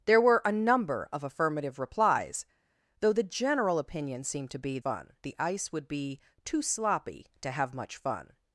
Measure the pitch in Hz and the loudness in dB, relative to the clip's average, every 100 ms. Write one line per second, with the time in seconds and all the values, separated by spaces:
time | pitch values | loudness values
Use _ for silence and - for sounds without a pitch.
0 | - 226 240 233 208 214 226 254 175 117 | 6 6 8 6 4 0 2 2 2 -4
1 | - 147 139 - 160 151 139 131 131 - | -4 -6 -8 0 0 0 -6 -6 -8 2
2 | 214 123 78 - - _ _ _ _ _ | 4 4 0 -10 -12 _ _ _ _ _
3 | 214 214 190 - 254 285 202 165 135 165 | 2 2 -2 -2 0 2 2 0 -2 -6
4 | 143 127 135 143 131 135 135 131 131 98 | -6 -6 -6 -6 -6 -6 -6 -4 -4 -4
5 | - _ 143 - 160 196 - 160 139 147 | -8 _ -14 -4 -4 -4 -6 -8 -6 -6
6 | 139 139 _ _ - 311 - - 220 175 | -6 -8 _ _ -4 -2 -2 -2 0 0
7 | - - - _ 139 135 131 131 104 - | -2 -14 -20 _ -6 -2 -2 -4 -10 -6
8 | 139 101 - _ _ | -6 -6 -10 _ _